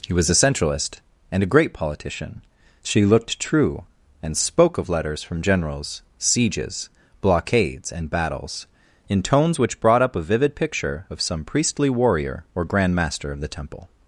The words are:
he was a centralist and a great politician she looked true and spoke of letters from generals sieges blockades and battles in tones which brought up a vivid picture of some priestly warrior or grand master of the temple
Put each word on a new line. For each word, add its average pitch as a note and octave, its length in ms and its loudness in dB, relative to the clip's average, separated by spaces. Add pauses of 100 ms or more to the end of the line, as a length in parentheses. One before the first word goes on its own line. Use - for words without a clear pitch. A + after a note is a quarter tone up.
he F#2 60 -2
was E2+ 160 2
a F2+ 40 2
centralist E2+ 680 0 (300)
and F#2+ 120 2
a - 20 2
great B2+ 280 4
politician - 680 -8 (420)
she G#2 220 4
looked A2 340 4
true A2 460 0 (360)
and D#2 140 -4
spoke - 420 2
of F2+ 120 -4
letters D2+ 340 -2
from E2+ 180 -6
generals D#2 600 0 (160)
sieges - 720 -2 (320)
blockades E2+ 720 2
and D#2+ 180 -6
battles D2 580 -6 (400)
in G2 160 0
tones D#3 360 2
which A2+ 200 0
brought A2+ 220 4
up B2+ 140 0
a F#2 60 -2
vivid A2+ 340 0
picture E2 540 -4
of E2+ 120 -10
some D#2 240 -4
priestly C#3+ 440 0
warrior G2+ 560 0 (100)
or F2 100 0
grand F#2 300 2
master D2+ 360 -2
of C#2+ 100 -8
the D2 80 -6
temple - 420 -12 (160)